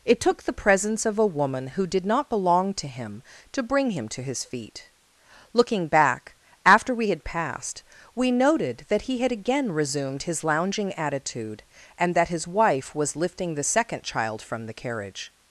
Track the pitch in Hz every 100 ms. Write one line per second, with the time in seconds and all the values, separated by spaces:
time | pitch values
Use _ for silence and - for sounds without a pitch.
0 | - 240 359 - - 254 214 196 208 220
1 | 226 208 214 147 139 131 131 196 185 190
2 | 185 240 285 220 180 175 196 196 147 123
3 | 113 104 - - - - 233 277 269 175
4 | 110 - 131 120 - 127 107 - - _
5 | _ _ _ - - 233 240 214 160 156
6 | 143 127 - _ _ _ 185 214 - 233
7 | 220 156 - 170 156 - - - _ -
8 | - - 254 247 269 311 147 117 - 208
9 | - 254 247 233 190 277 254 156 143 143
10 | 135 139 175 160 160 151 190 196 196 -
11 | 151 139 - 123 110 107 - - - -
12 | 175 170 170 170 175 190 220 135 - 151
13 | 147 - 175 - 175 147 139 220 233 135
14 | - 135 110 107 - 117 113 113 131 113
15 | 101 - - _ _